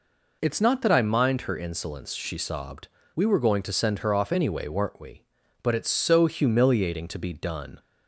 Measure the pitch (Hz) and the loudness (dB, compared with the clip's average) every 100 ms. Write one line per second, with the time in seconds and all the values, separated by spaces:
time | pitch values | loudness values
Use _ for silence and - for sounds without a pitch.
0 | _ _ _ _ 156 - 220 262 233 151 | _ _ _ _ -4 2 0 2 4 4
1 | 107 113 127 131 - 78 85 87 82 71 | 4 2 2 0 -4 -6 -6 -6 -8 -10
2 | 64 - - 82 - 76 69 69 - _ | -10 -10 -8 -8 -6 -6 -8 -12 -18 _
3 | _ - 214 190 120 101 98 - 110 101 | _ -2 2 4 4 2 -2 -2 0 0
4 | 110 101 101 180 131 80 - 95 101 - | 0 0 0 0 0 -2 -4 -4 -4 -6
5 | 69 58 _ _ _ _ 123 113 - - | -16 -18 _ _ _ _ -2 -2 -2 -4
6 | - 165 165 - 135 113 131 120 90 80 | 4 4 4 2 2 4 4 4 0 -4
7 | 82 90 90 80 87 80 69 - _ _ | -6 -6 -6 -4 -6 -6 -8 -16 _ _